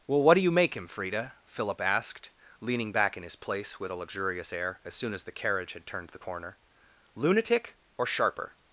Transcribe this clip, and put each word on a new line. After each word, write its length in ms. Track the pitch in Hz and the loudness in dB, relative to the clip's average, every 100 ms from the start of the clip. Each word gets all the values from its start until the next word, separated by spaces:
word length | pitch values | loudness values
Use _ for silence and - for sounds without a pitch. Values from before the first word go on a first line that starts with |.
| - | 4
"Well, 160 | 143 | 6
what 120 | 143 | 8
do 60 | 175 | 8
you 100 | 180 | 8
make 240 | 170 175 | 4 4
him, 120 | 113 87 | 0 -10
Frida?" 460 | - 95 107 123 - | -6 -4 -4 -6 -12
Philip 340 | _ - 107 98 | _ -4 -2 0
asked, 500 | 95 104 - - - _ - - | 2 2 0 -12 -16 _ -20 -10
leaning 320 | 113 120 110 | -4 -2 0
back 260 | 104 101 - | 2 0 0
in 60 | |
his 120 | 87 | -14
place, 440 | - - 101 101 - | -12 -6 -4 -6 -8
with 120 | 95 | -6
a 40 | |
luxurious 560 | 90 87 98 95 90 87 | -6 -8 -4 -4 -4 -6
air, 280 | 90 90 90 | -4 -4 -6
as 120 | 90 | -10
soon 180 | - 120 | -6 -4
as 100 | 98 | -6
the 80 | - | -8
carriage 420 | - 110 98 90 | -6 -2 -2 -4
had 120 | 87 | -12
turned 240 | - 95 85 | -10 -10 -10
the 100 | - | -12
corner. 420 | - 87 85 - _ _ _ _ _ | -10 -8 -10 -14 _ _ _ _ _
"Lunatic 600 | - 147 208 226 233 - _ _ - | -2 2 2 4 0 0 _ _ -4
or 80 | |
sharper?" 500 | 123 - 110 - - - _ | -2 2 2 0 -12 -14 _